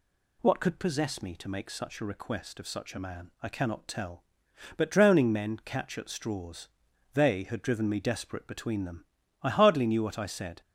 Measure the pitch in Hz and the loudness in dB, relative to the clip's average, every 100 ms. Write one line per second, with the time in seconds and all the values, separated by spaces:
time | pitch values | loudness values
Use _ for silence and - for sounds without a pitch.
0 | _ _ _ _ 240 - 185 175 185 139 | _ _ _ _ 2 4 0 0 -2 0
1 | 147 - 95 85 101 98 - - - - | -2 -4 -8 -8 -6 -6 -6 -8 -8 -6
2 | 107 98 - 113 - - 98 107 - 98 | -8 -8 -6 -6 -6 -14 -10 -10 -8 -10
3 | 92 90 87 _ 113 - 127 - - - | -8 -10 -14 _ -10 -2 -2 -2 -6 -8
4 | 90 87 _ _ _ _ - - 156 180 | -8 -10 _ _ _ _ -18 -2 2 8
5 | 208 180 120 107 107 110 - 131 - - | 8 8 6 2 0 -6 -6 -6 -6 -10
6 | - - 117 101 85 82 - _ _ _ | -10 -8 -6 -6 -8 -14 -18 _ _ _
7 | _ 143 147 95 95 117 - 113 107 104 | _ 2 4 2 -4 -4 -2 0 2 0
8 | 123 110 - - - 104 120 104 92 87 | -2 -4 -6 -10 -10 -8 -4 -2 -4 -8
9 | _ _ _ _ 135 135 214 151 117 113 | _ _ _ _ -2 6 6 6 2 2
10 | 104 104 98 - 92 82 _ | 0 -4 -8 -6 -10 -10 _